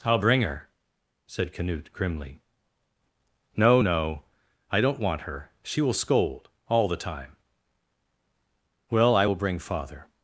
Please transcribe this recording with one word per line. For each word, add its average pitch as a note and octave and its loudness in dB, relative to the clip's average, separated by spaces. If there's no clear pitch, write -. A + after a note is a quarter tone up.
"I'll A#2 2
bring A#2 2
her," D2 -6
said F2 -6
Canute E2+ -6
grimly. D2+ -6
"No, A#2+ 6
no. D#2+ 0
I G2+ 2
don't C3 -2
want F2 -2
her, C#2+ -12
she - -6
will C3+ 0
scold F2 0
all A#2 2
the F2 -2
time." C#2 -12
"Well, A#2 6
I G2 4
will G2+ 2
bring F2+ -4
father." D2+ -10